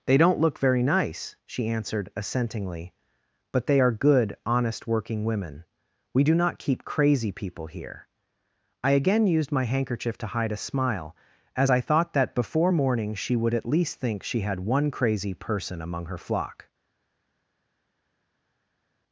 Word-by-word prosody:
"They 135 - +6
don't 170 +4 +5
look 160 -1 +2
very 130 -2 +3
nice," 125 - 0
she 120 -3 -4
answered, 110 -3 -3
assentingly, 100 -6 -4 0.6
"but 125 -1 -1
they 140 -2 +5
are 125 -1 +5
good, 125 -2 +3
honest 120 -1 0
working 110 -1 -2
women. 90 -9 -4 0.5
We 135 +3 +5
do 160 +2 +5
not 175 +1 +1
keep 135 -3 -2
crazy 145 -8 +2
people 90 -4 -8
here." 80 +1 -12 0.7
I 135 +2 +3
again 190 +11 +4
used 160 -5 +1
my 130 -3 +1
handkerchief 120 -2 -2
to 110 - -6
hide 115 -1 -2
a 105 - -6
smile, 110 - -2 0.4
as 135 0 +3
I 125 -1 +5
thought 155 +6 +1
that 135 -2 +1
before 160 +9 +2
morning 130 - +1
she 120 +4 -1
would 115 0 +1
at 115 - -2
least 155 +6 0
think 110 -6 -3
she 120 - -1
had 100 -2 -3
one 135 +10 +1
crazy 105 -7 -1
person 95 -2 -5
among 85 +1 -6
her 90 +1 -7
flock. - - -5
120 Hz, 155 wpm, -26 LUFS, 105-135 Hz, 0.7 s, They